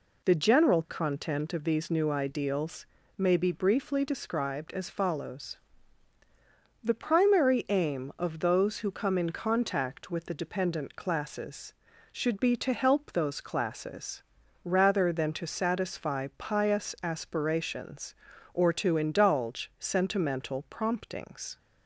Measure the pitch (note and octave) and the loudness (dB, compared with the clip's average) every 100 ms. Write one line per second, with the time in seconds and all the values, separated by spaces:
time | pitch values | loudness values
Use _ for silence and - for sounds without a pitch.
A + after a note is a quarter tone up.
0 | _ _ - E3+ G#3 C4 E4 E3+ D#3+ - | _ _ 2 2 4 6 6 4 0 -4
1 | D#3 C#3+ - D3 D3+ E3 D#3 D#3 - D#3+ | -2 -2 -2 -2 -2 -4 0 -2 0 0
2 | D3+ C#3+ C#3 C#3+ C#3+ C#3 D#3+ - - _ | 0 0 -2 -2 -2 -2 -4 -8 -18 _
3 | _ - F#3+ F3+ F3+ - F#3+ B3 - C#4 | _ -2 2 4 2 2 2 2 0 -2
4 | C#4 C#4 - D#3+ C#3 C3+ D#3+ - F3+ - | -2 -4 -4 -4 -2 -4 -6 -8 -8 -2
5 | F#3+ D3+ C3 B2+ - - _ - - _ | 0 0 -6 -10 -14 -16 _ -20 -20 _
6 | _ _ _ _ _ _ _ _ A3 A3+ | _ _ _ _ _ _ _ _ -2 -2
7 | - D#4+ G4+ G4 C4 B3+ - G3+ D#3+ C#3 | 2 4 6 6 6 4 2 2 2 -2
8 | C3+ - F3 D#3 F3 F3+ G3+ - G#3 - | -6 -4 -6 0 2 4 2 0 -6 -2
9 | G3+ F#3 E3+ - A3 A3+ A#3+ E3 B2+ - | 0 0 0 -2 -2 0 0 -2 -2 -6
10 | - E3+ - D#3 D#3+ - F3+ D#3 C#3 - | -6 -6 -4 -8 -6 -2 -2 -2 -8 -8
11 | - D#3+ D3 - A#2 - - _ _ _ | -2 -2 -2 -8 -10 -12 -18 _ _ _
12 | _ - B3 G3+ B3+ A#3+ - A#3 C4 C#4+ | _ -4 -2 0 0 0 -2 0 2 2
13 | - F3+ D3 - - D3 A#2 - - - | 0 -2 -2 -4 -4 -2 -2 -4 -10 -10
14 | - - _ _ _ _ F3+ F#3 G3 G3+ | -12 -14 _ _ _ _ 0 4 4 4
15 | F3+ E3 D#3 D#3 E3 - F3+ F3+ F#3 - | 2 2 -2 -2 -8 -2 -2 0 -4 -4
16 | D#3 C#3 C3+ _ - G#3 G#3 G#3 - - | -4 -2 -6 _ -4 0 2 0 -4 -8
17 | E3+ D#3+ - D#3+ D3+ D#3+ - - - C#3+ | -6 -6 -4 -2 0 0 -2 -8 -12 -12
18 | - _ - - - - F3 E3 F#3+ D#3+ | -14 _ -20 -20 -8 2 2 4 2 2
19 | D#3 D#3 G#3 C#3+ A#2 - - _ - F#3+ | 2 4 4 4 -2 -8 -12 _ -2 0
20 | F#3 G#3 D#3 C3 - C3+ - - A3 A#3 | 0 0 0 -2 -4 -8 -8 -4 -4 -4
21 | - - - - - - _ _ | -6 -12 -12 -14 -14 -16 _ _